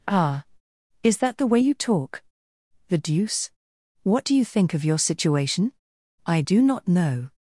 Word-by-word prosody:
"Ah! 150 Hz, -8 st, 0 dB, 0.6 s
is 225 Hz, -3 st, +4 dB
that 255 Hz, -1 st, -1 dB
the 275 Hz, -, 0 dB
way 235 Hz, 0 st, +4 dB
you 270 Hz, +4 st, +3 dB
talk?" 190 Hz, -, -3 dB, 0.7 s
"The 175 Hz, -, +1 dB
deuce!" 165 Hz, +8 st, -2 dB, 0.5 s
"What 215 Hz, +6 st, +1 dB
do 280 Hz, -, +1 dB
you 265 Hz, -2 st, +4 dB
think 200 Hz, -7 st, 0 dB
of 155 Hz, -2 st, -3 dB
your 155 Hz, 0 st, +1 dB
situation?" 155 Hz, -, +1 dB, 0.5 s
"I 165 Hz, -2 st, +1 dB
do 185 Hz, +10 st, +3 dB
not 265 Hz, -4 st, +1 dB
know." 150 Hz, -9 st, 0 dB
180 Hz, 160 wpm, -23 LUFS, 155-235 Hz, 0.7 s, is